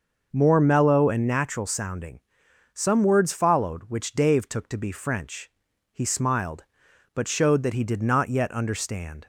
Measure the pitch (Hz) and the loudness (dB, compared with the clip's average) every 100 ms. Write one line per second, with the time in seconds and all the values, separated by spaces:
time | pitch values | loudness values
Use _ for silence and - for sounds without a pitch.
0 | _ _ _ 135 147 160 143 147 147 143 | _ _ _ 2 4 6 6 6 6 6
1 | 147 113 117 127 143 - 101 - 98 92 | 4 2 0 0 -2 -6 -6 -6 -6 -8
2 | 82 60 _ _ _ _ _ - - 226 | -10 -16 _ _ _ _ _ -6 0 2
3 | 196 196 185 - 175 165 95 82 104 117 | 4 2 2 0 2 2 0 -6 -8 -8
4 | - - 147 143 - 117 - 110 104 - | -4 0 2 2 0 -8 -8 -8 -8 -6
5 | - 113 78 - - _ _ _ _ - | -6 -6 -8 -16 -18 _ _ _ _ -8
6 | 123 - 127 127 87 80 _ _ _ _ | -6 -2 -2 -2 -4 -10 _ _ _ _
7 | _ - 117 - 151 147 131 117 110 110 | _ -8 -6 0 2 4 0 -2 -4 -2
8 | 113 127 - 127 123 117 113 107 - 101 | 0 0 0 -2 -2 -4 -4 -6 -6 -8
9 | 82 76 | -8 -12